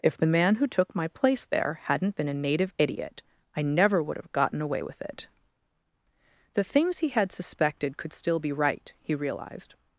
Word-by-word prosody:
If - - +3
the - - +3
man 170 +5 +5
who 285 +6 +2
took 185 -7 0
my 165 -1 0
place 265 +9 +1
there 155 +1 -1
hadn't 190 +8 0
been 150 - -2
a 140 - -2
native 150 +7 0
idiot, 150 - -1 0.3
I 150 - -1
never 175 +6 +4
would 150 - -5
have - - -15
gotten 140 +1 +1
away 145 -3 -2
with - - -10
it." - - -9 1.3
The 200 - +2
things 320 - +2
he 315 -3 +1
had 215 -7 +1
suspected 150 -5 -2
could 155 - -9
still 165 -1 -1
be 150 -1 -3
right, 145 0 0
he 155 - -2
realized. 145 -1 -6
160 Hz, 190 wpm, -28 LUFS, 145-195 Hz, 1.3 s, man